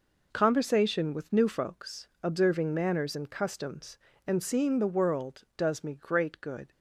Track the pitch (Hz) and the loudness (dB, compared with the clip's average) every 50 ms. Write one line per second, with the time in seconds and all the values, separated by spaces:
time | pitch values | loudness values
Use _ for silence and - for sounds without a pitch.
0 | _ _ _ _ _ _ - - 208 220 240 269 247 - 240 214 208 214 - 185 | _ _ _ _ _ _ 0 4 4 4 4 4 2 2 4 4 4 2 2 -2
1 | 160 156 147 156 156 _ - 214 233 214 - - 127 - - _ - - - - | -2 -2 -2 -6 -4 _ 4 4 4 4 2 -4 -6 -6 -8 _ -16 -16 -16 -16
2 | - _ _ _ - 180 160 175 185 185 170 170 160 156 151 165 175 185 180 160 | -16 _ _ _ -6 -4 2 4 4 4 4 2 0 -2 0 0 0 0 0 0
3 | 147 147 - 147 147 - - - 202 190 - - 147 139 - 147 - - - _ | -2 -4 -6 -8 -10 -10 -4 -4 -4 -4 -4 -8 -8 -8 -8 -12 -16 -18 -20 _
4 | _ _ _ _ _ - 190 185 185 - 247 247 285 285 269 254 214 196 175 190 | _ _ _ _ _ -2 -2 -2 -2 -2 0 0 0 2 2 0 0 0 2 2
5 | 185 175 160 135 131 131 - - _ _ _ - 175 160 156 - - 151 139 139 | 2 2 0 -2 -4 -8 -12 -16 _ _ _ 0 0 0 0 -2 -8 -10 -10 -10
6 | - - 170 170 170 151 - _ - 147 131 131 135 _ _ _ | -6 0 0 0 0 0 -4 _ -10 -10 -10 -10 -12 _ _ _